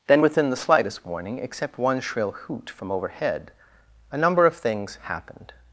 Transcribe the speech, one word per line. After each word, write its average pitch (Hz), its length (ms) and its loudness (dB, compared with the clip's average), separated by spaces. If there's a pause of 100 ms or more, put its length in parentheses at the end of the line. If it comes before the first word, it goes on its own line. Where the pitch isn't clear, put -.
Then 151 160 8
within 151 280 4
the 127 80 0
slightest 117 480 2
warning, 90 340 -6
except - 380 -8
one 127 240 0
shrill 107 300 -2
hoot - 380 -12
from 95 220 -10
overhead, 95 600 -4 (600)
a 139 60 -6
number 175 280 4
of 165 100 4
things 107 480 -4
happened. - 500 -10 (200)